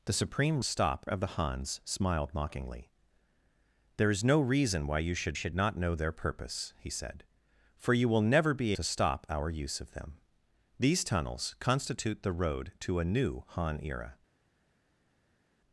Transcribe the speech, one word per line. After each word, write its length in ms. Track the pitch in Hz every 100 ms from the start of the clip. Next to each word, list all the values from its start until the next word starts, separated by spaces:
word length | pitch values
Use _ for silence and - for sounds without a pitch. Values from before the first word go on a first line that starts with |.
The 80 | -
supreme 460 | 104 98 - 147 156
stop 420 | - - 90 67 -
of 140 | 95
the 60 | 98 -
Hans 420 | 76 65 69 -
smiled 500 | - - 95 82 71
mockingly. 560 | 80 73 - 64 60 - _ _ _ _ _ _ _ _ _ _ -
"There 140 | 107
is 140 | 98
no 160 | 117 151
reason 460 | 127 139 131 87 73
why 120 | 76
you 140 | 82
should 240 | 87 -
should 220 | 73 90
not 220 | 87 104 -
know 180 | 87
their 180 | 82 80
purpose," 600 | - 80 - 64 - - -
he 100 | -
said, 360 | - 62 73 - _ _ _ _ _
"for 160 | -
you 160 | 120 123
will 120 | 113
never 320 | 107 143 160
be 200 | 131 117
to 100 | 92
stop 420 | 82 - 92 67 -
our 200 | 76 78
use 320 | 78 71 -
of 120 | -
them. 260 | - - 73 _ _ _ _ _ -
These 260 | 127 175
tunnels 500 | - 101 65 60 - -
constitute 640 | - 135 - 113 113 104
the 100 | 104
road 400 | 85 87 67 67 -
to 180 | - 87
a 60 |
new 400 | 85 113 110 64 -
Han 300 | - 82 73
era. 340 | 76 62 58 - _ _ _ _ _ _ _ _ _ _ _ _ _ _ _